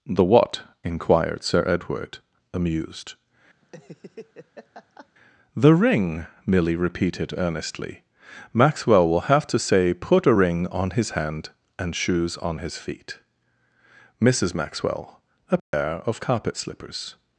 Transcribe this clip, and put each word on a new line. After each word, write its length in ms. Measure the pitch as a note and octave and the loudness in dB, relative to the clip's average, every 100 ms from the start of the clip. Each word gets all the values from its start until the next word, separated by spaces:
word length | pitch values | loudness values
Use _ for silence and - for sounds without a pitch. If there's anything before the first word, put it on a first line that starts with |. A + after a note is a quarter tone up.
"The 180 | - F#2 | -2 2
what?" 380 | F2+ A2+ - - - _ | 6 6 4 -4 -16 _
inquired 600 | F2 E2 - E2+ D#2+ D#2 | -8 -6 2 4 4 -4
Sir 200 | - F2 F2 | 0 0 2
Edward, 520 | F2 - - - - _ _ _ | -2 -2 -10 -10 -16 _ _ _
amused. 600 | F2+ F2 D#2+ - - - - _ _ _ _ _ D#3 _ D#3+ - - A3 - - - _ A3+ _ - - _ _ _ _ | -4 -2 -2 -6 -14 -18 -20 _ _ _ _ _ -20 _ -20 -20 -20 -20 -20 -20 -20 _ -20 _ -20 -20 _ _ _ _
"The 200 | - C3+ | 4 6
ring," 520 | D#3+ A#3+ D3 F2+ D#2+ E2 _ | 6 4 2 0 -4 -12 _
Milly 300 | - F#2 E2 | 0 2 2
repeated 580 | E2+ F2+ - F#2 - D#2+ D#2+ | 0 -2 0 -2 -2 -8 -4
earnestly. 680 | F2 D#2+ - - - - _ _ - - - | -4 -4 -8 -10 -12 -14 _ _ -20 -20 -6
"Maxwell 540 | A2 C#3+ - - G2+ E2+ | 2 2 2 4 4 6
will 240 | E2+ - | 2 2
have 160 | C#3 - | 2 2
to 100 | A#2 | -4
say, 340 | - G2 F2+ | 2 2 4
'Put 340 | F2 - F#3 D#3 | 0 2 2 4
a 80 | |
ring 340 | G#2 F2+ E2+ F2 | 4 2 0 -4
on 240 | F#2 F#2+ | -4 -2
his 200 | G2+ G#2+ | -2 -2
hand, 400 | F2 D#2 D#2 - _ _ - | -4 -4 -6 -12 _ _ -8
and 180 | F2+ | -6
shoes 420 | D#2+ - F2 E2+ - | -4 -2 0 -2 -4
on 200 | F2 D#2 | -6 -6
his 180 | D#2 - | -8 -10
feet.' 420 | - - - - _ _ _ _ _ _ _ - _ _ | -12 -12 -14 -18 _ _ _ _ _ _ _ -20 _ _
Missus 360 | A#2 B2+ F#2 | 2 2 -2
Maxwell 680 | F2 D2 - - - - _ _ _ _ | -4 -8 -4 -4 -6 -10 _ _ _ _
a 40 | F#3 | -6
pair 400 | _ D2 D2 E2+ - | _ -4 -2 -4 -6
of 140 | A2 | -6
carpet 360 | - A#2 - - | -4 -2 -4 -8
slippers. 600 | - - - - - - _ | -12 -14 -14 -14 -14 -18 _